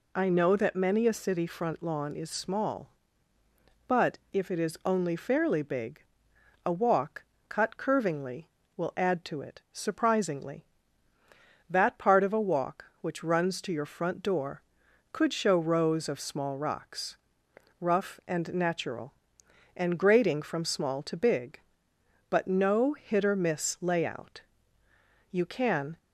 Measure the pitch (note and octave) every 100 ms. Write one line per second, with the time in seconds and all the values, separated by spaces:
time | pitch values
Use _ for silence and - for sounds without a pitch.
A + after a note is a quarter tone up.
0 | _ F3+ F#3+ F3 F3 G3+ G#3+ F#3 F#3 G#3+
1 | A#3 G#3+ - F3+ E3+ - E3 D#3 E3+ D3+
2 | D3 - D#3+ - - G3 F#3+ G#2 - _
3 | _ _ _ _ _ _ _ _ - B3
4 | E3 - _ G3 F3+ F3 E3 - F#3 F#3
5 | F3 E3+ - C#4 E4 E3 C#3+ C3+ A2+ D3+
6 | _ _ _ _ _ _ F3+ F3 A#3+ E3
7 | C#3+ - _ _ _ - A3+ - - C4+
8 | G#3 D3+ C3+ B2 D3+ _ _ - E3+ -
9 | F#3 F3+ - D3 - - _ - - -
10 | A3+ A3 E3+ C#3+ - D#3 _ _ _ _
11 | _ _ _ - _ _ _ F3+ G#3+ -
12 | - F#3+ G3 A3 G3+ D3 C3 - - _
13 | E3 - E3 E3+ F3+ F3+ - D#3 D3 -
14 | E3+ G3 G#3 F3 C3+ D3 _ _ _ _
15 | _ - D#4 - G#3+ F3+ D#3+ E3 D#3+ D#3+
16 | D#3 C#3 - D3+ C#3 C#3 D3 G#2 - -
17 | - - _ _ _ - _ _ F3 F3
18 | - - - F3 E3 F3+ E3+ E3+ D3+ A2+
19 | A#2+ _ _ _ _ _ _ - F3+ E3+
20 | F#3+ A3+ F#3+ D3+ - E3 E3 - C#3+ C3+
21 | - E3+ A#3+ D3 B2 - _ _ _ _
22 | _ _ _ F3+ - F#3+ G3 G#3 C4+ D4+
23 | - G#3 G3+ G3 E3+ D3+ - - F3 F3
24 | C3+ - - - _ _ _ _ _ _
25 | _ _ _ F3+ F3 - B3+ D#3+ C#3 E3
26 | _